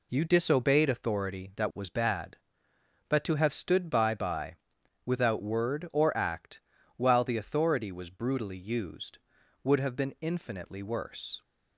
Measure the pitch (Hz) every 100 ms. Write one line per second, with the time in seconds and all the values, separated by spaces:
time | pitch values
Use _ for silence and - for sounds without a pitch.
0 | _ 127 165 175 - 135 127 143 151 120
1 | 117 104 98 95 92 98 107 - 98 -
2 | 113 92 82 - _ _ _ _ _ _
3 | _ 151 - 151 151 - - 185 175 123
4 | 110 107 92 80 78 85 _ _ _ _
5 | - 123 120 110 104 113 117 147 170 147
6 | 156 113 92 82 _ - _ _ _ -
7 | 127 123 123 113 - 147 165 139 104 90
8 | 87 92 120 131 104 95 95 117 90 -
9 | - - _ _ _ _ 131 139 135 123
10 | 139 - 160 175 - 95 - 98 101 113
11 | - - - - _ _ _